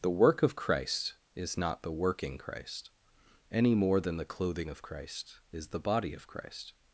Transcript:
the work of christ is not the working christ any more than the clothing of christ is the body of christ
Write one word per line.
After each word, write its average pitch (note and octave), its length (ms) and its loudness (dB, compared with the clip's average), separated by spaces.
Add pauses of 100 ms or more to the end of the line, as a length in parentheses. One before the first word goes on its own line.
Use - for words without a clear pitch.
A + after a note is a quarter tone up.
the F#2 80 2
work G#2 320 6
of - 140 2
christ - 580 -2 (220)
is F2+ 220 -4
not E2+ 260 -2
the E2+ 80 -6
working D#2+ 480 -2
christ - 500 -10 (600)
any A#2+ 240 4
more G2 240 6
than E2+ 180 -2
the D2+ 80 -4
clothing F2 420 -4
of - 140 -10
christ - 600 -12 (100)
is D#2+ 160 -8
the E2+ 120 -6
body G2+ 340 -2
of - 120 -14
christ - 460 -14 (220)